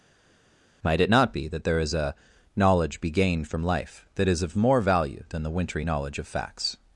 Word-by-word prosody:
Might - - +2
it - - +4
not - - +6
be 80 - -6
that 80 -1 -8
there 80 -1 +2
is 80 0 -1
a 75 -4 -2 0.4
Knowledge 90 -7 +3
be 85 - -4
gained 85 -3 +1
from 80 +1 -5
Life 90 -4 -3
that 95 - 0
is 95 -1 +2
of 90 +1 -5
more 125 +4 +5
value 90 -8 +1
than 80 - -6
the 80 - -5
wintry 85 -3 -3
Knowledge 70 -3 -3
of - - -8
facts? - - -4
85 Hz, 205 wpm, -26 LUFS, 75-95 Hz, 0.4 s, not